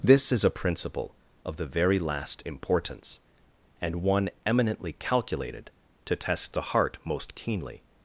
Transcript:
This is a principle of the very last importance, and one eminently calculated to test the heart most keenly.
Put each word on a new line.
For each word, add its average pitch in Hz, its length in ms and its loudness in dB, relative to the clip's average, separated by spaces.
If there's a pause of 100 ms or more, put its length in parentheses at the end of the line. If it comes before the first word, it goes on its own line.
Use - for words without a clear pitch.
This 131 280 6
is 117 120 2
a 101 60 6
principle 76 640 -2 (320)
of 78 120 -6
the 80 80 -4
very 85 340 2
last 73 460 -4
importance, - 760 -2 (600)
and 85 220 -2
one 98 260 4 (160)
eminently 107 480 0
calculated 65 800 -4 (340)
to 90 120 0
test - 360 -4
the - 240 -4
heart 87 300 2
most - 280 -6
keenly. 80 480 -6 (220)